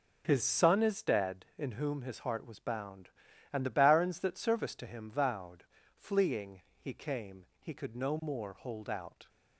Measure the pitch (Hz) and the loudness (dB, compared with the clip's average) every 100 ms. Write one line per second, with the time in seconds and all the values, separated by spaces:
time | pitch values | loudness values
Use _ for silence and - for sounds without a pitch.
0 | _ _ - 135 - - 165 202 220 196 | _ _ 2 2 2 4 6 6 2 0
1 | - 110 92 92 - - 143 110 147 143 | 2 2 2 -6 -16 -6 -6 -2 -4 -4
2 | 127 120 135 113 120 107 - 113 101 98 | -6 -6 -4 -4 -8 -10 -6 -4 -6 -12
3 | 90 _ - - _ 139 127 113 139 156 | -20 _ -20 -20 _ -4 0 6 8 8
4 | 180 170 185 - - 226 131 - 113 117 | 4 -2 -4 -2 0 0 -2 -6 -10 -10
5 | 110 110 139 104 90 90 - _ _ _ | -6 0 0 0 -10 -16 -20 _ _ _
6 | - 196 185 113 101 95 _ _ 143 - | 0 2 2 0 -6 -14 _ _ -10 -8
7 | - 131 101 95 90 _ - 147 135 117 | -4 -4 -6 -14 -18 _ -12 -8 -8 -4
8 | 135 151 156 131 104 95 131 110 107 101 | -2 -2 -2 -4 -6 -6 -8 -6 -4 -6
9 | 85 _ - _ _ | -6 _ -20 _ _